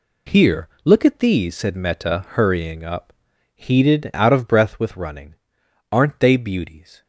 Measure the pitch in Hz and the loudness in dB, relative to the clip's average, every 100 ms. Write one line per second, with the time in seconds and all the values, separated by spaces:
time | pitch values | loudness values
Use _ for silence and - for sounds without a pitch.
0 | _ _ - 196 139 78 - _ - 214 | _ _ 0 4 4 0 -10 _ 2 4
1 | 294 _ 240 165 87 - 104 95 90 82 | 4 _ 0 0 -2 -4 -6 -4 -6 -4
2 | 85 85 92 - 104 87 80 80 82 87 | -4 -6 -4 -2 0 0 -6 -12 -10 -10
3 | _ _ _ _ _ _ - 127 139 151 | _ _ _ _ _ _ 0 2 2 0
4 | - - 110 135 120 110 110 - 113 - | -4 0 2 2 2 0 0 -4 -8 -8
5 | 82 73 76 80 _ _ _ _ _ 110 | -12 -12 -20 _ _ _ _ _ _ 0
6 | 147 - 127 131 113 92 80 - _ _ | 0 2 2 2 -2 -8 -8 -16 _ _